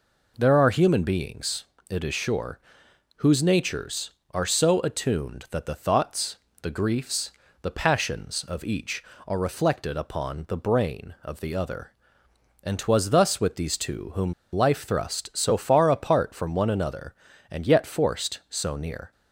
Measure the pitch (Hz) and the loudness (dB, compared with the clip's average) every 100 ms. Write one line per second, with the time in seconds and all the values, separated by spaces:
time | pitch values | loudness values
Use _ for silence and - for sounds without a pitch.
0 | _ _ _ - 123 143 135 139 185 131 | _ _ _ 0 4 6 6 6 4 4
1 | 82 95 69 - - - - _ _ 92 | 2 -2 -4 -8 -8 -8 -12 _ _ -4
2 | 82 - - 90 58 - _ _ _ _ | -2 -4 -2 -2 -4 -12 _ _ _ _
3 | _ _ 143 139 170 185 - 71 50 - | _ _ 4 4 4 2 0 -6 -6 -8
4 | - _ _ - 90 - 160 180 151 - | -10 _ _ -4 0 4 4 4 0 -2
5 | 139 90 67 60 - 82 - - - 107 | 0 0 -2 -10 -8 -6 -6 -4 2 2
6 | 151 - - - _ _ - 76 107 117 | 2 -6 -8 -10 _ _ -8 -2 0 -2
7 | 135 - - _ _ _ - - 165 147 | -2 -6 -6 _ _ _ -8 0 2 2
8 | - 60 - - - 85 - 98 - - | 0 -6 -6 -10 -6 -8 -4 -4 -4 -10
9 | - - - 95 92 - 165 139 - 73 | -12 -20 -6 -2 -2 0 0 0 -4 -6
10 | - 80 67 71 80 87 104 123 90 58 | -4 -4 -4 -6 -6 -4 2 2 2 -4
11 | - - - - 80 90 87 - - _ | -14 -14 -12 -8 -6 -4 -4 -6 -12 _
12 | _ _ _ _ _ _ - 101 - 110 | _ _ _ _ _ _ -6 -4 2 2
13 | 95 151 196 - 95 - 85 - - 60 | 4 4 4 2 -2 0 -4 -4 -4 -6
14 | 50 98 92 87 _ 90 131 143 - 87 | -6 -2 -2 -4 _ 2 2 2 -2 -2
15 | - - - - - 110 - 135 160 139 | -2 -8 -8 -4 0 0 4 4 6 2
16 | - 151 - - 82 87 107 101 80 - | 2 2 2 -4 -2 0 2 0 -2 -4
17 | - _ _ - _ 82 85 156 - - | -12 _ _ -20 _ -6 4 4 4 -2
18 | 151 - - - _ - 92 71 78 64 | 0 0 -6 -8 _ -6 -4 -4 -6 -8
19 | - _ _ | -14 _ _